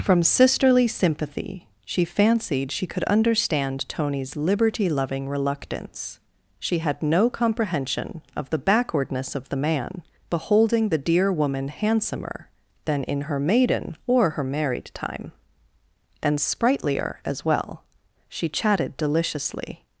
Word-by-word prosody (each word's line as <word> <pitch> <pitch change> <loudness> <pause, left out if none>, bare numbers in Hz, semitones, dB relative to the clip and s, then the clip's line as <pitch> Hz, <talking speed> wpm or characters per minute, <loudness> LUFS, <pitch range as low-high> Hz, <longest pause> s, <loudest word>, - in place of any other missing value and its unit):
From 180 -3 +4
sisterly 255 +4 +6
sympathy, 160 - -2 0.2
she 175 - 0
fancied 175 - +1
she 185 - -2
could - - -4
understand 200 -12 +1
Tony's 140 -2 -3
liberty 200 +5 +1
loving 135 -2 -2
reluctance: 140 0 -5 0.4
she 175 - -1
had 160 -1 -3
no 170 +10 +3
comprehension 210 - -2
of 135 - -6
the 160 - 0
backwardness 145 - 0
of 135 -1 -7
the 135 - -3
man 160 +4 -2 0.3
beholding 220 +6 +3
the 160 - +2
dear 170 +7 +2
woman 140 -5 -1
handsomer 215 +8 -2 0.4
than 145 -3 -1
in 145 +3 -4
her 140 -2 -1
maiden 210 - +1
or 245 -9 +4
her 150 - -4
married 140 0 -3
time: - - -8 0.9
and 145 0 +2
sprightlier 195 - +1
as - - -5
well. - - -1 0.4
She 165 - -4
chatted 195 - 0
deliciously 155 -1 -2
160 Hz, 125 wpm, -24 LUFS, 140-215 Hz, 0.9 s, sisterly